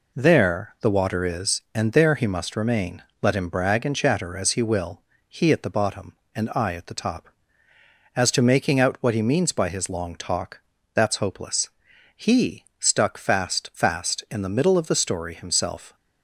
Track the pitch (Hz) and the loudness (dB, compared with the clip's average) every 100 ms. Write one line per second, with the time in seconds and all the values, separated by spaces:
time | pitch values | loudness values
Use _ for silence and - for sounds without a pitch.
0 | _ - 139 160 92 87 104 _ 117 98 | _ 2 6 8 6 0 -8 _ 0 2
1 | 95 90 90 85 95 - _ 110 110 151 | 2 0 -4 -4 -4 -6 _ -2 2 4
2 | 160 143 113 90 - - 110 113 87 90 | 4 2 0 -2 -6 -6 -2 -2 -4 -10
3 | _ _ 107 98 87 90 92 110 143 139 | _ _ 0 0 -2 -2 0 0 -2 -2
4 | 139 101 87 90 95 - 113 107 87 92 | 0 0 -6 -4 -4 -2 0 -2 -2 -12
5 | _ _ _ - 170 123 104 104 101 98 | _ _ _ 0 2 2 0 -2 -2 -4
6 | 92 _ _ - 110 139 104 85 - - | -18 _ _ -6 -4 -2 -2 -4 -10 -8
7 | 98 80 _ _ _ _ _ _ _ _ | -6 -8 _ _ _ _ _ _ _ _
8 | _ - 123 - 123 131 - 135 131 - | _ 0 2 4 4 4 2 2 2 2
9 | 123 110 110 160 175 - 90 95 92 90 | 0 0 0 0 0 0 -2 -2 -6 -6
10 | 87 80 - 90 92 - _ _ _ - | -8 -10 -6 -4 -6 -16 _ _ _ 0
11 | 110 - 101 - - - - _ _ - | 0 0 -4 -6 -8 -6 -6 _ _ -20
12 | _ _ - 254 131 95 _ _ - - | _ _ 2 2 2 -4 _ _ 0 2
13 | 107 - - 98 90 - - - 107 85 | 0 0 0 0 0 -6 -8 0 0 0
14 | - - - 104 95 107 175 185 165 - | -6 -8 -8 -8 -4 0 2 2 0 -4
15 | - 90 85 82 90 - 87 85 - _ | -2 -4 -6 -12 -4 -2 -2 -8 -16 _
16 | _ _ | _ _